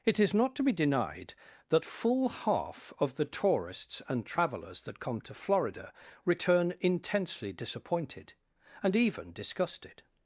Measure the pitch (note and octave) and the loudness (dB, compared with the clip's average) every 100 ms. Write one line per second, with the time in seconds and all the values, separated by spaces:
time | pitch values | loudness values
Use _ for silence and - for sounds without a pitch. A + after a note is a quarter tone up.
0 | - G#3+ G3+ G#3 B3+ - C4+ E3+ D3 C#3 | 2 4 4 4 2 2 0 2 4 4
1 | E2+ D#2 - - - - _ D#3+ - - | 0 -4 -14 -18 -20 -20 _ 2 2 -2
2 | A#3 B3+ B3+ - - C#3+ D#2 - - - | 0 2 0 -2 0 0 -2 -10 -18 -2
3 | C#3 B2+ D3+ - G3+ C3+ F2 F#2+ - - | -2 0 -4 2 2 2 0 -10 -12 -14
4 | - B2+ - - E3 G#2+ F#2+ F2+ - G2 | -4 -4 0 0 0 -2 -10 -12 -12 -8
5 | - A2+ - A2 - G3 A#2+ F#2+ - - | -4 -4 -6 -10 2 2 2 -6 -14 -18
6 | - - - F3 - F3+ F3 F3 F3+ F3 | -20 -6 0 2 4 4 4 2 2 2
7 | - G#3 F3+ - G2+ F#2 A#2 A2+ - E3+ | 0 -2 -2 -6 -8 -6 -8 -8 -2 -2
8 | D3+ - - - _ _ _ - G3 G3+ | -2 -10 -16 -20 _ _ _ -2 0 2
9 | A#3 - E2+ E2+ - - - - - - | 2 0 -10 -10 -8 -4 -4 -4 -16 -20
10 | _ _ | _ _